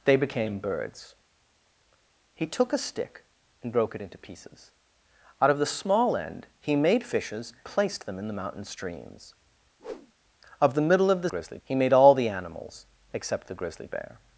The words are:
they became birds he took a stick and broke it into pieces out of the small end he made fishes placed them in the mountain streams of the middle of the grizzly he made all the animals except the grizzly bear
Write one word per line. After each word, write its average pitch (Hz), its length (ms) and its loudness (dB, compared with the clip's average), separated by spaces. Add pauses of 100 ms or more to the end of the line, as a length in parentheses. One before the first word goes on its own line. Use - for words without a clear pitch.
they 135 120 6
became 113 420 -2
birds 82 560 -8 (1200)
he 160 140 -6
took 247 260 0
a 294 40 0
stick - 460 -8 (400)
and 120 80 -8
broke 113 220 0
it 107 80 -12
into 95 160 -14
pieces - 540 -20 (680)
out 139 120 6
of 143 80 2
the 147 60 2
small 196 520 0
end 85 300 -8 (120)
he 147 160 0
made 170 280 4
fishes 110 500 -6 (120)
placed - 420 -4
them 95 120 -8
in 107 100 -6
the - 40 -6
mountain 101 320 -8
streams - 720 -12 (1300)
of 139 140 4
the 147 80 0
middle 185 280 4
of 185 120 2
the 180 80 -4
grizzly 85 360 -8
he 135 120 -6
made 131 180 4
all 135 220 10
the 123 140 0
animals 90 580 -10 (260)
except - 340 -6
the 92 80 -10
grizzly 87 320 -8
bear 50 320 -10 (180)